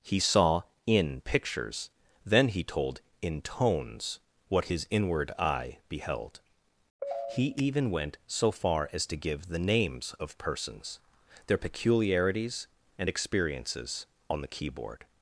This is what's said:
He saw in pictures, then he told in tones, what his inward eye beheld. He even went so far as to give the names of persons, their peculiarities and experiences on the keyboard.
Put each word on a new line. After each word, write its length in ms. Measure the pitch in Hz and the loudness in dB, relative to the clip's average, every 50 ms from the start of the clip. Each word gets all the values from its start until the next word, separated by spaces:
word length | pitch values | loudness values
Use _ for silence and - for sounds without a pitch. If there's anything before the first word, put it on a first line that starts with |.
He 180 | _ - 98 92 | _ 0 2 2
saw 420 | - - - 104 90 80 80 87 - _ _ _ _ | 2 6 6 6 6 6 4 2 -2 _ _ _ _
in 340 | - 113 104 87 71 67 65 | 4 4 4 4 2 -2 -6
pictures, 680 | _ - - - - - - - 58 53 - - - - _ _ _ _ _ _ _ | _ -2 -2 -2 -2 -2 -6 -6 -6 -6 -8 -10 -12 -12 _ _ _ _ _ _ _
then 240 | 98 104 117 139 123 | 4 6 6 6 6
he 140 | 95 90 82 | 2 -2 -4
told 380 | - - 82 69 65 67 - _ _ _ _ | -2 -2 -2 -2 -2 -4 -8 _ _ _ _
in 200 | - 85 78 76 | -4 -4 -4 -4
tones, 800 | - - - - 131 117 95 73 64 57 57 - - - - - _ _ _ _ _ | -6 -10 -2 2 2 4 4 2 -2 -6 -10 -10 -8 -10 -10 -10 _ _ _ _ _
what 180 | _ 95 90 - | _ 2 2 2
his 200 | - 90 80 - _ | 2 -4 -4 -2 _
inward 420 | - 107 104 90 85 78 73 - - | 2 2 2 2 2 0 0 -2 -2
eye 400 | - 85 80 71 64 62 64 65 - _ | 0 0 2 2 0 -4 -8 -12 -16 _
beheld. 540 | _ 78 73 - - 71 57 55 - _ - _ _ _ _ _ _ _ _ _ _ _ _ - - - - - - - | _ -10 -8 -4 -4 -4 -4 -6 -10 _ -20 _ _ _ _ _ _ _ _ _ _ _ _ -6 -6 -4 -6 -6 -4 -2
He 200 | 123 127 143 - | 0 -2 0 0
even 360 | 139 139 139 135 147 139 113 | 0 -2 0 0 0 0 0
went 260 | 90 80 73 73 - _ _ | 0 -2 -2 -4 -8 _ _
so 240 | - - - 117 110 | -8 -2 2 2 2
far 380 | - - - 92 82 78 76 - | 2 2 0 2 2 2 0 -2
as 140 | - 90 - | -2 -6 -4
to 100 | - 85 | -4 -6
give 300 | 76 - 80 76 73 82 | -4 -2 -4 -4 -4 -4
the 120 | 90 85 82 | -6 -4 -2
names 540 | 87 95 107 117 104 78 64 62 - - - - | 2 2 4 2 2 0 -4 -8 -10 -12 -10 -10
of 180 | 76 76 - | -10 -10 -10
persons, 640 | _ - - 69 - - 64 55 50 - - - - _ _ _ _ _ _ - - - | _ -4 -4 -4 -4 -6 -10 -10 -12 -14 -14 -14 -14 _ _ _ _ _ _ -20 -20 0
their 120 | - 104 - | 0 0 0
peculiarities 1080 | - 98 - - - 117 117 113 110 98 92 90 90 95 95 107 113 120 123 - - _ _ _ _ _ _ | 0 -6 -8 0 4 4 6 6 6 4 4 4 4 2 0 0 -4 -4 -6 -8 -10 _ _ _ _ _ _
and 120 | - 95 | -2 -2
experiences 1000 | 87 - - - - - 98 87 78 71 64 - - - 62 60 - - - - _ _ _ _ _ | -2 0 -2 -4 0 2 2 2 2 -2 -4 -6 -8 -8 -8 -8 -8 -10 -10 -10 _ _ _ _ _
on 100 | 78 76 | -4 -4
the 80 | 69 - | -4 -8
keyboard. 600 | - - 73 71 64 69 57 52 55 - - _ _ _ | -8 -6 -6 -6 -6 -6 -10 -10 -10 -14 -18 _ _ _